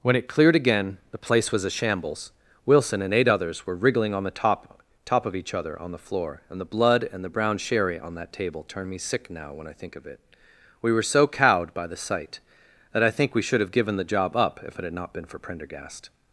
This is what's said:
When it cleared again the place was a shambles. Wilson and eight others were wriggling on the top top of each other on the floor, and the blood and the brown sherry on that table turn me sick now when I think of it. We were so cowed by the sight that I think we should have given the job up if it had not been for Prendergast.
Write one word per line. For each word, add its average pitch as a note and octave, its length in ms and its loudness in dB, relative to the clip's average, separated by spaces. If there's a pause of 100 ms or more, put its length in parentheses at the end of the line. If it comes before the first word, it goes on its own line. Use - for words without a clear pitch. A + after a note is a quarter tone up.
When B2 140 2
it A#2+ 120 -2
cleared D#3 280 6
again G#2 420 2 (140)
the - 80 -14
place A#2 320 2
was G2+ 120 0
a F#2+ 60 -2
shambles. F2+ 640 -4 (340)
Wilson B2+ 380 4
and G2 100 -2
eight A#2+ 140 6
others F#2 400 0
were F#2 80 -4
wriggling G#2+ 400 2
on G2 80 -2
the F#2+ 80 -4
top - 500 0 (240)
top B2 220 0
of F#2+ 80 -6
each F2+ 180 -6
other D#2+ 260 -6
on F2 120 -10
the E2+ 140 -14
floor, E2+ 440 -6
and F#2 100 -10
the F2+ 120 -8
blood A#2+ 400 4
and F#2 120 -10
the F#2 60 -8
brown G#2+ 300 -2
sherry F#2+ 400 0
on E2+ 160 -12
that E2+ 180 -10
table D#2 300 -6
turn F#2+ 260 -10
me F#2+ 80 -8
sick - 320 -8
now D2+ 240 -12
when D#2 140 -14
I D#2 60 -16
think F2 220 -16
of C#2+ 120 -16
it. C#2 120 -16 (600)
We A#2 120 2
were A2+ 100 2
so C#3+ 240 4
cowed G2+ 480 2
by E2+ 140 -6
the E2+ 80 -10
sight - 420 -8 (540)
that A2+ 100 2
I A2+ 80 4
think C#3 240 0
we A2 80 2
should B2+ 160 0
have F#2+ 140 0
given G#2+ 240 0
the F#2 80 -2
job F#2+ 320 0
up - 260 0
if - 160 -12
it F2+ 60 -8
had E2 80 -8
not F2 200 -8
been E2+ 120 -10
for - 140 -14
Prendergast. D2+ 720 -14 (220)